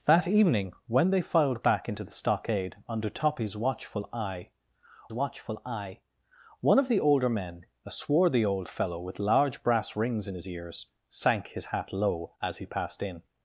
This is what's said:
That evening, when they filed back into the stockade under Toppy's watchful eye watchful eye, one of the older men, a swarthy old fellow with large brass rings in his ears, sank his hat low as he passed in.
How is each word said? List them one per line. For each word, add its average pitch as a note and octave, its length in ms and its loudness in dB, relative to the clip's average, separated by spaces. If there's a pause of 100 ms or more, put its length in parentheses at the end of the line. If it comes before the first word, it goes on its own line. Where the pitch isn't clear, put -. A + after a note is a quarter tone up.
That E3 220 6
evening, D#3 460 4 (140)
when C#3 240 4
they F#3+ 100 2
filed C#3+ 400 2
back G#2+ 260 2
into G#2+ 160 -4
the F#2 60 -8
stockade G2 680 0 (140)
under A2 200 -2
Toppy's A2 460 -2
watchful A2 560 -4
eye G2 380 -6 (600)
watchful A#2 520 -6
eye, G#2 360 -8 (600)
one D#3+ 180 4
of B3+ 120 0
the A3 100 2
older C#3 300 4
men, F2+ 340 -4 (220)
a G#2 40 -10
swarthy D3 540 2
old G2 240 0
fellow F2 320 -4
with F2+ 180 -8
large B2 460 0
brass A#2 320 0
rings A2 320 -2
in G2 80 -6
his F2+ 140 -6
ears, E2+ 400 -8 (200)
sank - 400 -2
his - 180 -8
hat - 280 -6
low F#2+ 380 -2 (100)
as F#2 160 -4
he F#2+ 80 -8
passed - 360 -6
in. F2+ 200 -6 (220)